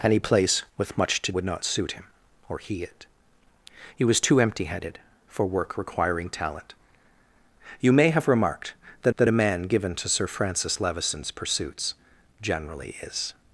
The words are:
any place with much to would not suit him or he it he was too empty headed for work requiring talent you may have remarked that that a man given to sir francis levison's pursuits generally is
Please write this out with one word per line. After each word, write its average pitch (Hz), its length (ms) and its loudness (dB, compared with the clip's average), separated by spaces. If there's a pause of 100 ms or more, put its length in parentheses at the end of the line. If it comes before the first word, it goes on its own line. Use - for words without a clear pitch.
any 110 160 6
place 98 440 2 (140)
with - 200 -4
much - 260 0
to - 80 -4
would 90 140 -2
not 90 200 -4
suit - 280 -4
him - 120 -16 (420)
or 78 120 -8
he 90 240 -8
it - 240 -16 (880)
he - 80 0
was 117 180 4
too 143 180 6
empty 110 260 2
headed 85 340 -10 (280)
for - 200 -2
work 92 300 -2
requiring 87 520 -2
talent - 460 -8 (1040)
you 127 120 4
may 147 200 6
have 156 160 2
remarked 107 460 2 (300)
that 123 140 2
that 120 120 6
a - 20 6
man 101 360 2
given 95 280 0
to - 140 -6
sir 95 180 0
francis - 540 -4
levison's 82 500 -4
pursuits - 640 -6 (460)
generally 78 600 -6
is - 340 -10 (180)